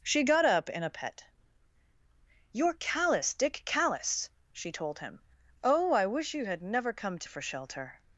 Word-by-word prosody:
She 295 -1 +3
got 310 +4 +6
up 170 - +4
in 170 - -6
a 165 - -2
pet. - - -10 1.2
"You're 335 +9 +2
callous, 330 0 +1
Dick 280 +3 0
callous!" - - +1 0.2
she 170 - -8
told 155 -2 -6
him. - - -12 0.4
"Oh, 310 +6 +4
I 190 - +4
wish 295 +9 -3
you 275 -7 -4
had 175 -2 -5
never 240 +5 -1
come 195 -5 -7
to - - -10
for 145 - -11
shelter." 135 -1 -8
235 Hz, 170 wpm, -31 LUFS, -, 1.2 s, got